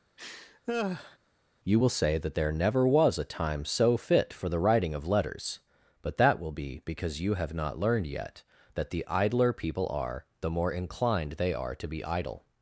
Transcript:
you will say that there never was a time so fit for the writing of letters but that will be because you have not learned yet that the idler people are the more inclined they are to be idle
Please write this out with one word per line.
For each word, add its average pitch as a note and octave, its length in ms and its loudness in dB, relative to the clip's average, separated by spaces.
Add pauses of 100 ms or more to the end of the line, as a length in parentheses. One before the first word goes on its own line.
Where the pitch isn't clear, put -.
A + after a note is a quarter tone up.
(1600)
you G#2 140 4
will B2 120 4
say D#2 300 2
that D#2 160 -4
there D#2 180 2
never A2 340 2
was C3+ 320 4
a D2 60 -2
time D2+ 400 -4
so A#2+ 320 4
fit - 360 2
for - 160 -6
the E2+ 100 0
writing F2+ 360 2
of D2 120 -6
letters - 520 -2 (440)
but E2+ 140 -4
that A#2 220 4
will D#2+ 140 -6
be C#2+ 320 -8
because D#2+ 360 -4
you G2 140 0
have E2 180 -4
not D2+ 260 -4
learned G#2 280 0
yet G#1 360 -10 (320)
that D#2+ 160 -4
the E2+ 160 -2
idler A2 460 2
people F2 360 -2
are B1+ 360 -4 (160)
the E2 100 -2
more E2+ 220 0
inclined F2+ 600 -2
they F2+ 200 0
are B1 220 -4
to - 120 -8
be D2+ 160 -6
idle D#2 400 -4 (180)